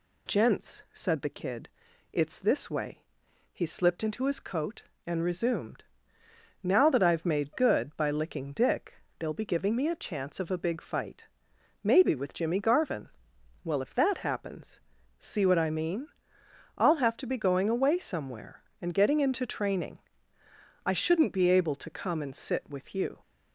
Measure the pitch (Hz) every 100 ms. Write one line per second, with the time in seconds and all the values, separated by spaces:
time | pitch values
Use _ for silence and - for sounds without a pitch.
0 | _ _ - 202 233 208 - - _ -
1 | - 156 147 - 143 120 139 _ _ _
2 | _ - 160 - 196 294 - 147 104 -
3 | _ _ _ _ _ _ 165 - 175 -
4 | 220 208 262 277 - 165 160 - _ _
5 | - 165 170 170 233 208 113 135 _ _
6 | _ _ _ - _ _ 180 202 302 262
7 | 180 165 175 151 143 - 247 143 131 -
8 | 151 147 160 147 139 143 240 113 - -
9 | _ _ 160 156 220 165 190 233 294 339
10 | - 151 139 - 165 180 175 165 - 147
11 | 104 - - _ _ _ _ _ 202 302
12 | 277 135 139 - 160 185 220 262 311 107
13 | - - _ _ - - 165 143 131 -
14 | 349 - 156 127 - 151 - - _ _
15 | _ _ - 214 190 170 160 156 160 202
16 | 294 _ _ _ _ - - - 240 311
17 | 240 - 233 254 190 180 202 240 269 349
18 | - 170 135 113 - - _ _ 175 180
19 | 214 302 277 254 247 - 202 190 135 -
20 | _ _ _ _ _ - - _ - 190
21 | - 339 285 190 180 185 165 139 - -
22 | 190 165 143 - - 180 - 139 - 190
23 | 170 - _ _ _